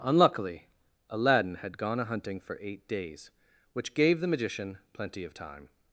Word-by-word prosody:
Unluckily, 110 Hz, -, +5 dB, 0.4 s
Aladdin 110 Hz, -5 st, +4 dB
had 100 Hz, -3 st, -9 dB
gone 110 Hz, +3 st, -2 dB
a 125 Hz, -, 0 dB
hunting 105 Hz, -4 st, -5 dB
for -, -, -10 dB
eight 100 Hz, -1 st, -11 dB
days, 80 Hz, -5 st, -7 dB, 0.4 s
which -, -, -5 dB
gave 160 Hz, +3 st, +6 dB
the 180 Hz, -, 0 dB
magician 110 Hz, -, -2 dB, 0.2 s
plenty -, -, -8 dB
of -, -, -17 dB
time. 70 Hz, 0 st, -14 dB
105 Hz, 160 wpm, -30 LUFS, 95-125 Hz, 0.4 s, gave